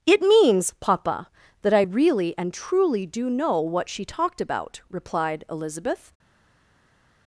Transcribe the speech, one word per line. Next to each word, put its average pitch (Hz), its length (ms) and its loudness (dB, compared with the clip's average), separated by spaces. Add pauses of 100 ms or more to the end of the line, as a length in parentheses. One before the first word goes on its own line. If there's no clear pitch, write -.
It 214 160 6
means, 339 580 4
papa, - 480 -2 (340)
that 208 120 2
I 208 80 6
really 202 580 2
and 180 160 -6
truly 330 520 -2
do 233 240 -6
know 247 320 0
what 165 280 -4
she - 160 -10
talked - 360 -4
about," 123 480 -6
replied 160 600 -4
Elizabeth. 160 640 -8 (1200)